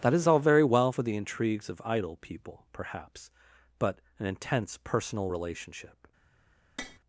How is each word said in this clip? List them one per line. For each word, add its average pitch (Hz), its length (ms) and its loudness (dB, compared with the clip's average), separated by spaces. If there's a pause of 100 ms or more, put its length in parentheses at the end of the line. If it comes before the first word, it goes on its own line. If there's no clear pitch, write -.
That 123 140 4
is 170 120 2
all 160 120 6
very 151 240 6
well 123 280 4
for 127 140 -2
the 117 140 -2
intrigues 104 520 -4
of - 160 -12
idle 104 320 -2
people - 560 -14
perhaps, - 600 -12 (480)
but 101 200 0 (180)
an 107 80 -4
intense 98 520 -4
personal 104 520 -4
relationship. - 800 -10 (1040)